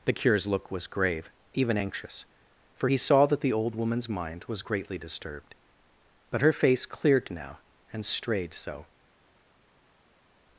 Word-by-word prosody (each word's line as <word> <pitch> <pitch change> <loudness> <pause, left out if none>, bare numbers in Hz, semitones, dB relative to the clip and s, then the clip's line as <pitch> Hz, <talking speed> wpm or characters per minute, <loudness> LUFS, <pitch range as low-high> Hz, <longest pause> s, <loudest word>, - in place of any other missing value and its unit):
The - - +2
Cure's 100 -1 +2
look 100 -1 -3
was 90 -3 -3
grave, 90 -4 -2 0.2
even 120 -5 +1
anxious, 100 -1 -5 0.5
for 130 - 0
he 135 +1 +3
saw 140 +2 +7
that 145 -1 0
the 135 - +1
old 110 +1 -1
woman's 115 +1 -2
mind 85 -5 -7
was 110 -4 -4
greatly 100 -3 -5
disturbed. 80 -3 -7 0.8
But - - -2
her 155 +2 +7
face 130 -3 +3
cleared 135 -7 +2
now, 85 -4 -11 0.3
and 110 -1 -7
strayed 100 -5 +3
so. - - -6
105 Hz, 145 wpm, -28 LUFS, 90-125 Hz, 0.8 s, saw